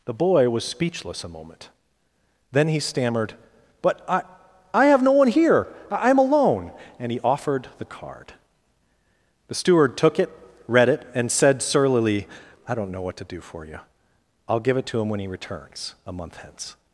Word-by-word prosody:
The 120 - -7
boy 165 -2 +3
was 115 -1 -3
speechless 170 -1 -6
a - - -13
moment. 80 0 -19 0.8
Then 145 +4 +2
he 155 -1 -1
stammered, 120 -8 -3 0.5
"But - - 0
I 185 0 0 0.5
I 255 +5 +5
have 280 -2 +6
no 265 0 +5
one 275 -1 +6
here! 330 - +3 0.2
I 245 - +1
am 270 - +5
alone!" 265 - +2 0.3
and 120 -1 -7
he 120 - -5
offered 140 -2 -2
the - - -11
card. - - -17 1.1
The - - -11
steward 155 -9 +3
took 160 +2 +2
it, 185 - +1 0.4
read 125 +1 +5
it, 155 - -1
and 120 -2 -2
said 135 -3 +3
surlily: 115 -8 +1 0.4
"I 125 - -4
don't 100 -4 -7
know 95 0 -10
what 90 0 -9
to - - -12
do 90 -2 -14
for 85 -1 -16
you. 75 -1 -16 0.7
I'll 115 0 -1
give 130 +2 0
it 130 - -4
to 115 -3 -3
him 105 - -4
when 105 -2 -5
he 95 - -9
returns 95 -1 -12
a 95 - -13
month 85 -3 -14
hence." - - -14
125 Hz, 185 wpm, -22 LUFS, 105-165 Hz, 1.1 s, have